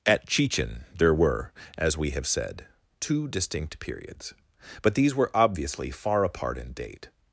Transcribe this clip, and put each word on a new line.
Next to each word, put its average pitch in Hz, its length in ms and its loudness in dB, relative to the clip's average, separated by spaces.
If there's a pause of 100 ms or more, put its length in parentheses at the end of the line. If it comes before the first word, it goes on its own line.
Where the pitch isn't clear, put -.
At - 220 2
Chichen 62 580 0 (120)
there 82 160 8
were, 71 400 2 (240)
as 80 200 0
we 78 140 0
have 67 140 -4
said, - 400 -4 (340)
two 151 280 -2
distinct 87 520 -4
periods, - 540 -10 (480)
but 104 140 4
these 139 180 4
were 127 220 2
obviously 78 560 2
far 104 320 0
apart 62 340 -2
in 62 140 -10
date. - 380 -12 (240)